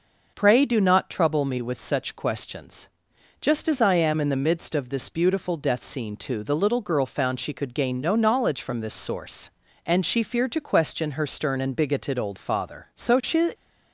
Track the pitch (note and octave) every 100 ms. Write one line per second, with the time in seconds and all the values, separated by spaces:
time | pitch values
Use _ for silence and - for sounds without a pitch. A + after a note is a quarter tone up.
0 | _ _ _ - G3+ A#3+ C#4 A3+ F#3+ F#3
1 | - - D#3+ D3+ C#3 B2+ A#2 B2 - C3+
2 | - - C3 A2 - F2+ D2 - - _
3 | _ _ _ _ - D4+ - C#4+ G#3+ F3+
4 | D#3+ D#3 D3 C3+ C#3+ E3 - D3+ B2 C3+
5 | - D#3+ F3 F#3 - E3 C#3 B2 - C#3
6 | A2 G#2 - A2+ G#2+ D3+ G3+ A#3+ G3+ D3+
7 | C3 - C3 B2+ - C#3 C3+ B2 C3 B2+
8 | D3 A3 A3 B3+ A3+ C3+ - B2 A2 -
9 | - F#2+ D#2+ - - _ _ _ - F3+
10 | F3+ A#3+ A3 A#3+ B3 D#4 - F#3 D#3+ -
11 | D3+ C#3 D3+ - D3 C3 C3+ B2+ C#3+ C3+
12 | - B2+ G#2 G2 - G#2+ F2+ D#2+ - -
13 | - B3+ - D#4+ E4+ - _ _ _